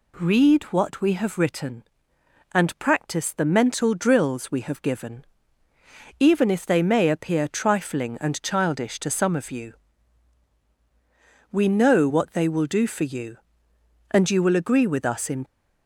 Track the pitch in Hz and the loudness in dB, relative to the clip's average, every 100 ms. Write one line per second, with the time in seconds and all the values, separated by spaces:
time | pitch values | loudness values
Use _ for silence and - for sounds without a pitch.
0 | _ - 170 214 285 294 - 175 202 - | _ -4 2 4 6 4 2 -2 -2 -2
1 | 196 180 214 - 165 - 139 117 _ _ | -2 -2 -4 -2 -2 -2 -10 -10 _ _
2 | _ _ _ _ _ 185 175 - - 302 | _ _ _ _ _ 0 0 -2 0 0
3 | - 170 - - 151 202 247 - 233 190 | 0 -6 -6 -2 2 2 2 0 -2 0
4 | 226 262 143 127 - 135 120 143 143 127 | 2 2 2 -4 -6 -6 -6 -6 -4 -6
5 | 117 117 _ _ _ _ _ _ _ - | -8 -14 _ _ _ _ _ _ _ -20
6 | - _ 277 339 214 185 - 170 175 233 | -20 _ 4 4 2 0 0 0 2 2
7 | 165 151 - 165 147 - 214 208 - 147 | 2 0 -2 -2 -2 -2 0 0 -2 -6
8 | 120 117 151 143 - 190 185 139 117 - | -6 -4 -4 -4 -4 -2 -2 -2 -8 -8
9 | - - 190 160 - 127 117 - _ _ | -8 -2 -2 -2 -6 -12 -12 -20 _ _
10 | _ _ _ _ _ _ _ _ _ _ | _ _ _ _ _ _ _ _ _ _
11 | _ _ _ _ _ 190 202 202 247 233 | _ _ _ _ _ 0 2 4 4 4
12 | 143 151 - 175 165 160 151 202 226 - | 4 0 -2 -2 -2 0 -2 0 -2 -4
13 | 143 127 113 113 _ _ _ _ _ _ | -6 -6 -12 -16 _ _ _ _ _ _
14 | _ 202 185 196 180 180 170 262 233 139 | _ 0 2 2 2 0 2 2 2 0
15 | 123 117 - 131 135 _ _ _ | -4 -4 -6 -8 -8 _ _ _